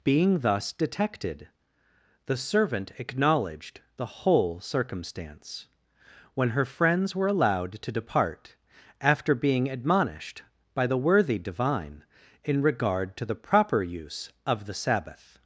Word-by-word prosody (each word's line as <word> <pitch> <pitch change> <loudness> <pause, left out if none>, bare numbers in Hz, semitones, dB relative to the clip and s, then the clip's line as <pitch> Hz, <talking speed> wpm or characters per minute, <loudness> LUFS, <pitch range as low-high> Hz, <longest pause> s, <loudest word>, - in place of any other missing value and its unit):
Being 175 +7 +4
thus 105 -6 0
detected, 205 +6 -3 0.8
the 135 - -1
servant 135 - 0
acknowledged 130 - 0 0.2
the - - -4
whole 85 -1 +2
circumstance, 90 - -6 0.7
when 130 -2 +1
her 135 +3 +1
friends 170 +8 +2
were 190 0 +1
allowed 95 - +2
to - - -6
depart, - - -2 0.4
after 150 +1 +4
being 130 0 +1
admonished 130 - -1 0.3
by 130 -1 +1
the 130 +1 +1
worthy 165 - +4
divine 95 - -3 0.4
in 140 -1 +1
regard 95 -10 0
to 120 - -5
the 110 -1 -3
proper 210 - +3
use 85 -4 -9
of 105 -4 -1
the 105 - -9
Sabbath. 90 - -3
130 Hz, 125 wpm, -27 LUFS, 95-155 Hz, 0.8 s, Being